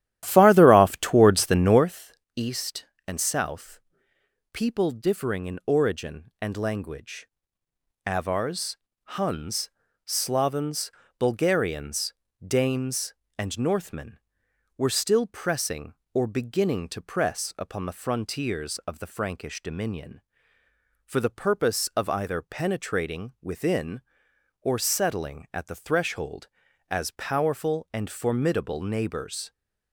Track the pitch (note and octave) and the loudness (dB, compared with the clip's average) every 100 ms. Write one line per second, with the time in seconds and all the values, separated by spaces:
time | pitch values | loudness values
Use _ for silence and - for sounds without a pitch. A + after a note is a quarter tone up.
0 | _ _ - F#3+ G#3 F#3 D3+ G#2 G2 - | _ _ 4 8 10 12 12 12 8 4
1 | - A#2+ A2 F#2+ - F2+ F#2 A2+ E3+ - | 2 8 8 8 2 4 6 6 4 -4
2 | - _ _ - A#2 B2+ - - _ _ | -20 _ _ -6 -6 -6 -8 -12 _ _
3 | - F2 - D3 F#2+ D#2 - - _ _ | -10 -4 -2 -2 -4 -6 -14 -20 _ _
4 | _ _ _ _ _ - A3+ G#3+ F3 A#2 | _ _ _ _ _ -6 -4 0 -2 0
5 | E3+ G3+ C3 F#2+ F2+ F2+ - D3 C3+ E2+ | -2 -2 -2 -4 -4 -6 0 2 2 0
6 | D#2+ D2 D#2+ _ G#2+ G2+ A2 G#2+ F#2 C#2+ | -8 -12 -18 _ -8 -4 -4 -4 -8 -12
7 | - - - _ _ _ _ _ _ _ | -14 -18 -20 _ _ _ _ _ _ _
8 | G2 F#2 F2+ F#2 B2 F3+ - - _ _ | -4 -2 -2 -2 -2 -6 -8 -10 _ _
9 | - - F#3+ E2 D#2+ - - _ _ _ | -14 -4 -2 -2 -6 -8 -8 _ _ _
10 | - - - B2+ C#3 C#3+ D3+ D3 - _ | -6 -4 0 0 0 -2 -6 -6 -10 _
11 | _ _ B2 A#2 E3 F#3 G2 D2+ D2 D2 | _ _ -2 2 2 2 0 -4 -8 -6
12 | - _ _ _ F#2+ B2+ C3 C3 C3 B2+ | -8 _ _ _ -2 2 2 0 -4 -6
13 | - _ _ - G2 A2 C#3 G3+ - D#2 | -8 _ _ -8 -6 -2 -2 -2 -4 -12
14 | C#2+ - _ _ _ _ _ - C3 - | -14 -20 _ _ _ _ _ -2 0 0
15 | - A3 A#3+ - F3+ D#3 - D#2 D#2 _ | 2 2 2 -4 -4 -2 -4 -6 -10 _
16 | _ C3 A#2+ A#2 A#2+ E3+ G3 G#2+ E2+ - | _ -2 0 -2 -2 0 0 0 -4 -12
17 | - F#3 B2 - - - F#2+ G#2 F2+ - | -8 -2 -2 -2 -10 -10 -10 -8 -8 -6
18 | - A#2+ G#2+ - C3+ E2+ D2 - - E2+ | -4 -4 -4 -6 -4 -4 -6 -8 -10 -10
19 | - - G#2 F2 D#2 - - E2 A2 F2+ | -12 -6 -4 -4 -10 -10 -10 -6 -6 -8
20 | D2+ C#2 _ _ _ _ _ _ _ _ | -12 -20 _ _ _ _ _ _ _ _
21 | _ C3+ A2+ - G3 G#3 B2+ - - - | _ -2 -2 -2 -2 0 0 0 -2 -2
22 | G2 G2+ G2 F2 - - F3 F#3+ - G2 | -2 -2 -2 -4 -6 -6 -4 -4 -4 -4
23 | D#2+ E2 A2+ _ - F2 D3+ D#3 D#2+ A2+ | -4 -8 -10 _ -10 -4 -2 -2 -4 -10
24 | _ _ _ _ _ _ C3 B2 - - | _ _ _ _ _ _ -4 -2 -2 0
25 | F#3+ G#2+ D2+ D2 - - - E2+ - D#3+ | -2 -2 -8 -12 -10 -12 -10 -14 -2 -2
26 | E3+ - C#2+ - - _ _ _ _ F#2 | -2 -6 -8 -10 -18 _ _ _ _ -4
27 | D#2+ - - C#3 D#3 D3 D#3+ D#3 - A2 | -4 -10 -4 0 0 0 -4 -4 -6 -8
28 | G#2 - A#2+ A#2+ D3+ A2 - D2+ G2 A2 | -6 -4 -2 0 0 -2 -4 -6 -4 -2
29 | A2 D2+ - - - _ _ _ _ | -4 -6 -8 -12 -14 _ _ _ _